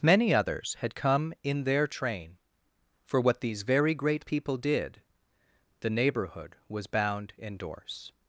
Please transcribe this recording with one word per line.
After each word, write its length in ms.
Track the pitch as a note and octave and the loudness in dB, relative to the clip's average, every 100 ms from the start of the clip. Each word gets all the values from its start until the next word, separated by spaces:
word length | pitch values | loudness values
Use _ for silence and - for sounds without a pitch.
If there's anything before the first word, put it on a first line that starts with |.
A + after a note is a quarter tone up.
Many 300 | D3+ G3+ A#3 | 6 6 6
others 420 | B2 F#2+ D2+ - - | 4 2 -4 -6 -6
had 160 | A#2+ | -6
come 380 | - C#3 C#3 D#3 E3 | -2 2 2 0 -6
in 200 | C#3 C#3+ | -4 -2
their 220 | C3 C#3 | 0 0
train, 520 | D3 - B2+ G2+ E2 F2+ _ _ _ _ _ _ | 0 -2 -4 -4 -10 -18 _ _ _ _ _ _
for 160 | _ C3+ | _ 2
what 200 | B2 A#2+ | 4 2
these 200 | A#2+ G#2+ | -2 -4
very 320 | G#2 C3 D#3 | 0 2 2
great 320 | D3+ D3 D3+ - | 0 0 -2 -2
people 300 | D3+ - C3 | -4 -2 -2
did 440 | C#3 C#3 D#2 - _ _ _ _ _ _ _ _ | 0 0 -2 -10 _ _ _ _ _ _ _ _
the 80 | A2+ | -2
neighborhood 680 | A2 C3+ B2+ F#2 E2+ D2+ - _ | 2 2 0 -4 -8 -14 -18 _
was 200 | G#2+ G2 | -8 -2
bound 460 | G#2+ G#2 G#2 G2+ - | 0 0 -2 -8 -12
endorse. 760 | G#2+ G2 E2+ D2+ - - - _ | -12 -8 -8 -10 -12 -12 -14 _